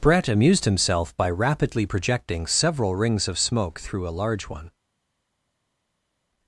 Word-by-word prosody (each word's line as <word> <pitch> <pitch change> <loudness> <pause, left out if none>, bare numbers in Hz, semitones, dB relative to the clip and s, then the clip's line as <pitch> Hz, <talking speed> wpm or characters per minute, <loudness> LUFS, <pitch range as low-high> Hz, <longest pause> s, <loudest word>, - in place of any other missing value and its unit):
Brett 175 +5 +4
amused 150 - +4
himself 90 -4 +1
by 100 -3 0
rapidly 140 - -1
projecting 100 -5 -3
several 115 - +1
rings 105 -3 0
of 90 -2 -5
smoke 100 -6 0
through 95 -4 -7
a 85 - -9
large 105 -2 -3
one. 80 -2 -14
105 Hz, 130 wpm, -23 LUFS, 90-125 Hz, -, Brett